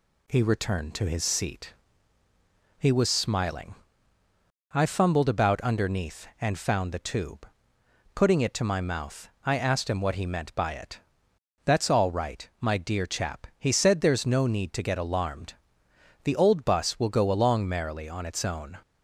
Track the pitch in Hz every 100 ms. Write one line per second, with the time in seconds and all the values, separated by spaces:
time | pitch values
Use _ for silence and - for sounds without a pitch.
0 | _ _ _ 127 110 110 - 92 76 -
1 | 92 85 - - 82 64 - _ _ _
2 | _ _ _ _ _ _ _ _ 139 127
3 | 120 - - 98 87 76 - - _ _
4 | _ _ _ _ _ _ _ 143 156 -
5 | 185 147 135 107 104 101 120 110 95 95
6 | 82 - - _ 113 95 - 101 90 87
7 | - 113 80 - - _ _ _ _ _
8 | _ - 196 175 113 - 110 95 90 85
9 | 73 - - _ - 139 131 131 - 101
10 | 98 92 90 87 76 - 82 69 - -
11 | _ _ _ _ _ _ - 151 - 131
12 | 92 85 76 - - _ 117 101 85 104
13 | 90 - 80 - - _ 139 - 190 180
14 | 160 127 131 131 131 107 92 - 98 90
15 | 87 90 82 69 87 - _ _ _ _
16 | _ _ - 139 190 185 - 87 - -
17 | 113 113 98 98 120 113 95 90 80 78
18 | 78 87 85 - 95 82 71 90 _ _